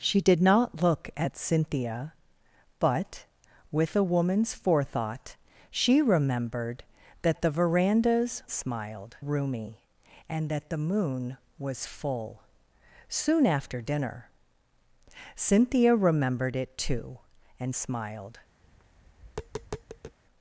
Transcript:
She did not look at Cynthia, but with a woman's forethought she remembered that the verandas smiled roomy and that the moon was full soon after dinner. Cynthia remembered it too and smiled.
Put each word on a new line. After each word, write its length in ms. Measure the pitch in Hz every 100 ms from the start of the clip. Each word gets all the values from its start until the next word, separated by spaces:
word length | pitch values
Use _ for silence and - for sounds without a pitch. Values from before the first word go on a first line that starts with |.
She 160 | - 196
did 220 | 185 175
not 400 | 185 208 247 151
look 300 | 175 151 -
at 220 | - 170 -
Cynthia, 760 | - 160 151 139 120 113 151 _ _ _ _ _ _ _
but 460 | 156 127 196 - - _ _ _ _
with 240 | 151 160
a 60 | 208
woman's 500 | 190 175 175 196 226
forethought 840 | - 190 156 135 127 110 117 - - _ - -
she 320 | - - 269
remembered 840 | 277 170 139 123 117 120 117 123 - _ - -
that 220 | 165 156
the 80 | 165
verandas 920 | 151 175 180 185 220 233 233 240 - -
smiled 680 | - 131 117 107 107 104 -
roomy 640 | 143 147 139 123 110 110 _ _ _ - -
and 220 | 160 156
that 220 | 147 _
the 60 | 156
moon 600 | 156 208 165 131 123 131 _ -
was 260 | 139 131
full 560 | - - 147 123 107 107 _ _ _ _ _ - -
soon 380 | - - 330
after 340 | 240 143 - 123
dinner. 520 | 113 147 131 120 - _ _ _ _ _ _ _ - - -
Cynthia 600 | - - 202 247 262 240
remembered 600 | 233 185 156 131 123 131
it 240 | 127 127 -
too 400 | - 143 131 127 _ _ _ _
and 160 | 127
smiled. 680 | 127 - 123 107 110 98 117 _ _ _ _ _ _ - _ - - - - - - - - - _ _ _